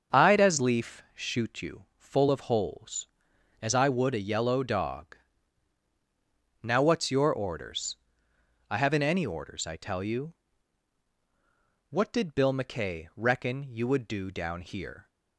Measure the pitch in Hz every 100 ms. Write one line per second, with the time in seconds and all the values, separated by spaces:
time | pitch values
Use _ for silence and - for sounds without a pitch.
0 | _ 131 165 208 196 151 123 117 - -
1 | _ - - - 113 - 80 - - _
2 | - 139 139 135 - 113 90 - - -
3 | - _ _ _ _ _ 113 127 143 123
4 | 127 113 98 107 120 131 127 104 76 67
5 | - - _ _ _ _ _ _ _ _
6 | _ _ _ _ _ _ 110 123 147 165
7 | - 131 151 123 101 78 57 - - -
8 | _ _ _ _ _ _ _ 107 139 147
9 | 147 185 139 80 71 - - 80 - 92
10 | 104 120 151 - _ _ _ _ _ _
11 | _ _ _ _ _ _ _ _ _ 151
12 | 220 240 185 139 135 131 127 131 101 82
13 | 78 - 113 127 127 131 143 113 120 139
14 | 113 104 95 98 85 87 87 101 67 -
15 | _ _ _